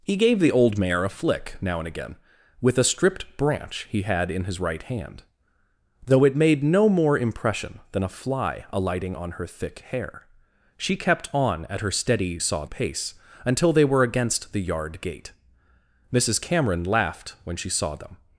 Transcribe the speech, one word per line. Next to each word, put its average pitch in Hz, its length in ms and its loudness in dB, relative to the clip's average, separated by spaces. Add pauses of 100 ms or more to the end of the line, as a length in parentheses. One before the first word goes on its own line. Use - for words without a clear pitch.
He 196 120 0
gave 226 240 4
the 160 120 6
old 117 260 4
mare 90 260 2
a 98 60 -2
flick, - 520 -4
now 90 180 -2
and 82 80 -6
again, 73 280 -10 (440)
with 123 180 2
a 131 60 4
stripped - 540 0
branch - 520 -4
he 104 120 -2
had 90 300 -2
in 90 140 -4
his 90 140 -6
right 82 240 -4
hand, 92 420 -10 (840)
though 131 200 6
it 135 120 4
made 151 260 4
no 190 260 4
more 156 300 4
impression - 640 -4 (100)
than 95 120 -2
a 95 60 -2
fly 110 600 -6
alighting 92 440 -2
on 87 180 -8
her 87 140 -8
thick - 340 -10
hair. - 460 -8 (500)
She 190 200 -2
kept - 380 -2
on 107 320 0
at 98 140 -6
her 104 100 -2
steady, 92 480 -2
saw 78 280 -4
pace - 460 -6 (320)
until 147 260 4
they 151 140 8
were 135 180 4
against 120 480 -2
the 104 100 -2
yard 82 380 -4
gate. - 320 -10 (800)
Missus 120 280 0
Cameron 110 440 0
laughed 95 600 -2
when 87 120 -6
she 92 140 -10
saw 76 260 -4
them. - 220 -18 (200)